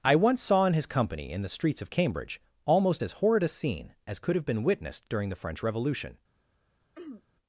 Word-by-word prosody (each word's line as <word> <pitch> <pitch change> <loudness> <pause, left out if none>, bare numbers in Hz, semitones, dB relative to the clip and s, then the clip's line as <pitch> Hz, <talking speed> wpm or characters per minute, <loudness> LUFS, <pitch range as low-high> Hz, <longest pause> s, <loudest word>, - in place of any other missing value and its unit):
I 135 +2 +7
once 235 +10 +5
saw 190 -2 +5
in 185 - +3
his 155 -2 +1
company 105 - -2
in 95 - -5
the 95 - -4
streets 155 - 0
of - - -9
Cambridge 175 0 -2 0.2
almost 185 -4 +4
as - - -5
horrid 215 -1 +4
a 165 - +2
scene - - -1
as - - -4
could 175 - -2
have 165 -5 -2
been 115 -6 -2
witnessed 195 +2 -1
during 105 -3 -2
the 95 - -6
French 80 -2 -9
Revolution. 115 +6 -3
150 Hz, 200 wpm, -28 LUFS, 110-185 Hz, 0.2 s, I